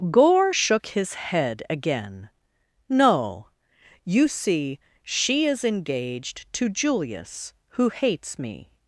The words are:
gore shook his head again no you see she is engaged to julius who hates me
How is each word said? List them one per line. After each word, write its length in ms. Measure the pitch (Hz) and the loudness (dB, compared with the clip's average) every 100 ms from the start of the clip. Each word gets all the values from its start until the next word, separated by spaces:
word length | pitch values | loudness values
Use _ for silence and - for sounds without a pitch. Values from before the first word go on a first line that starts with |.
| 180 | 6
gore 420 | 226 311 370 392 | 6 8 6 4
shook 380 | 359 - 220 - | 0 0 0 -2
his 280 | 208 190 | -6 -6
head 460 | - - 175 131 113 - | -8 -2 0 0 -4 -6
again 600 | 156 160 127 104 95 101 _ _ _ _ _ _ | -4 -2 -2 -6 -14 -18 _ _ _ _ _ _
no 600 | 262 269 160 107 92 - _ _ _ - _ | 4 6 4 0 -8 -18 _ _ _ -20 _
you 240 | - 208 294 | -2 2 2
see 500 | - 220 165 139 135 _ _ | 0 -2 -2 -2 -8 _ _
she 420 | - - - 277 | -8 -4 0 2
is 200 | 311 277 | 0 0
engaged 840 | 233 208 151 131 123 123 131 - - | -2 -2 -2 -4 -4 -8 -10 -14 -16
to 160 | - 240 | -4 -4
julius 840 | 196 294 247 135 95 85 - - _ _ | -2 -2 -2 -4 -8 -12 -14 -16 _ _
who 180 | - 247 | -2 -2
hates 500 | - 262 175 - - | 0 -2 -2 -8 -10
me 300 | 123 78 - _ | -10 -10 -18 _